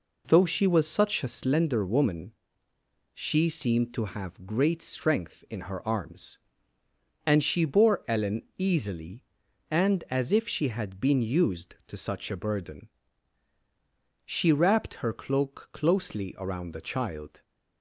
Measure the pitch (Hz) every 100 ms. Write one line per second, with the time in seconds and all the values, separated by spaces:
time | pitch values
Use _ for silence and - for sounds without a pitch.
0 | _ _ - 165 185 - 196 170 151 -
1 | 208 - 127 - 131 147 165 120 92 120
2 | 127 85 95 _ _ _ _ _ _ _
3 | _ - - 151 165 - 123 117 120 -
4 | 107 107 92 - 95 110 151 170 - -
5 | 156 135 85 - - 98 85 92 110 110
6 | 76 - - - _ _ _ _ _ _
7 | _ _ - 151 - 175 156 196 220 208
8 | - 110 104 107 - - 190 170 104 87
9 | 80 110 _ _ _ _ _ 160 196 190
10 | - 131 127 214 220 - 139 110 104 95
11 | 131 139 110 147 147 87 - - - 104
12 | - 98 - 95 104 104 90 76 110 _
13 | _ _ _ _ _ _ _ _ _ _
14 | _ _ - - 170 147 175 220 - -
15 | 120 - - 135 139 - - - 151 190
16 | - 104 98 - 95 92 87 80 - 131
17 | 113 78 76 - _ _ _ _